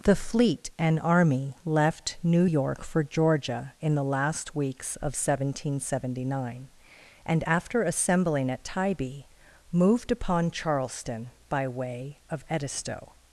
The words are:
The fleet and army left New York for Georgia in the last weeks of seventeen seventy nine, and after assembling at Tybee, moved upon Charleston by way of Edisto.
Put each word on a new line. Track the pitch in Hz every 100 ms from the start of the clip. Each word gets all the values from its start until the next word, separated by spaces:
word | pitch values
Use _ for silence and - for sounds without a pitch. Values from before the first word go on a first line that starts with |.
The | -
fleet | 185 - 226 240 143 - -
and | 165 160
army | 165 175 165 131 139 -
left | 165 156 151 - - -
New | 170 170
York | 180 156 139 135
for | - 160
Georgia | 151 - 160 156 - 120 131 -
in | 151 147
the |
last | 139 135 143 156 -
weeks | 147 139 131 - -
of | 147 -
seventeen | - 135 139 135 151 139
seventy | - 131 127 127 131
nine, | 135 123 123 135 - - - - -
and | - 165 156
after | 170 - 240
assembling | 180 - - 180 175 143 131
at | 131
Tybee, | - 190 190 180 131 139 - - - - -
moved | 175 185 240 -
upon | 240 - 175 170
Charleston | - 160 143 127 - - 113 120 - _
by | 143 135
way | 123 127 123 135 143 _
of | 151 -
Edisto. | 160 143 - - 110 - - _